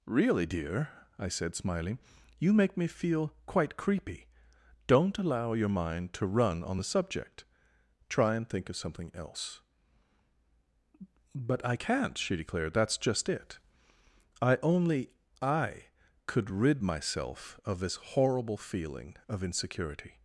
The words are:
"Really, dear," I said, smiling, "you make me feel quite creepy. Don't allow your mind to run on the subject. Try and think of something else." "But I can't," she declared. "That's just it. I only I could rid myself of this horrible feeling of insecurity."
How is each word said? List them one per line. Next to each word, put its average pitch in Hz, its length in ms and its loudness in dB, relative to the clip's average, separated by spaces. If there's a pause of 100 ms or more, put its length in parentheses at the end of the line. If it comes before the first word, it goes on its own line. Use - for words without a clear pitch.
"Really, 123 400 4
dear," 87 420 -2 (300)
I 92 80 -4
said, 87 280 -4
smiling, 90 440 -4 (400)
"you 185 140 4
make 196 220 4
me 170 120 0
feel 160 480 -2 (100)
quite 160 320 0
creepy. - 520 -2 (580)
Don't 170 320 6
allow 120 340 0
your 110 160 2
mind 87 440 0
to - 120 -2
run 95 380 2
on 92 160 -4
the 92 120 -4
subject. - 540 -4 (640)
Try 113 280 4
and 113 120 -4
think 92 220 -4
of 92 80 -8
something 85 360 -8
else." - 480 -12 (1700)
"But 127 300 -2
I 123 100 2
can't," 240 460 0
she - 180 0
declared. 80 380 -2
"That's 110 240 2
just - 300 0
it. - 300 -6 (800)
I 127 220 4
only 165 520 2 (260)
I 139 460 -2 (400)
could 110 240 0
rid 123 320 2
myself 78 840 -4
of 95 140 -2
this 92 160 -2
horrible 127 640 0
feeling 73 580 -8 (120)
of 95 160 -4
insecurity." 87 680 -6 (100)